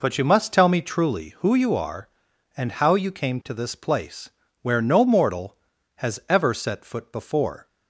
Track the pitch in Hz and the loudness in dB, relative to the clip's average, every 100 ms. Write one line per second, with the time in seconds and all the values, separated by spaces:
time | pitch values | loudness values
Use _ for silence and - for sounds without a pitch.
0 | 131 - 139 208 - - 180 180 165 - | -2 -2 2 2 2 4 4 4 -2 -2
1 | 165 95 78 - 190 254 254 123 76 85 | 0 -2 -8 -2 0 2 2 -2 -4 -8
2 | - _ _ _ _ - 123 - 147 196 | -16 _ _ _ _ -6 -6 0 2 2
3 | 190 190 135 127 - 113 120 - - 135 | -2 -4 -4 -4 -8 -8 -8 -8 -4 -4
4 | 78 - - _ _ _ 123 120 113 175 | -4 -16 -20 _ _ _ -2 0 4 4
5 | 247 220 127 87 92 _ _ _ _ _ | 4 4 2 -2 -10 _ _ _ _ _
6 | 123 110 _ 185 147 110 - 101 - 117 | -8 -8 _ 2 2 -2 -6 -8 -10 -12
7 | - 113 - 151 110 65 _ _ | -10 -12 -4 -2 -2 -6 _ _